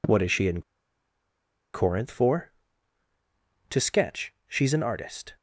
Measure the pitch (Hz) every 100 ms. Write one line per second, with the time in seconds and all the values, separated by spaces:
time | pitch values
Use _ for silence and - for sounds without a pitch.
0 | - 107 90 - 95 85 - _ _ _
1 | _ _ _ _ _ _ _ - 92 90
2 | 123 - 123 165 - _ _ _ _ _
3 | _ _ _ _ _ _ _ 135 - -
4 | 120 - - _ _ - 135 156 151 110
5 | - - - -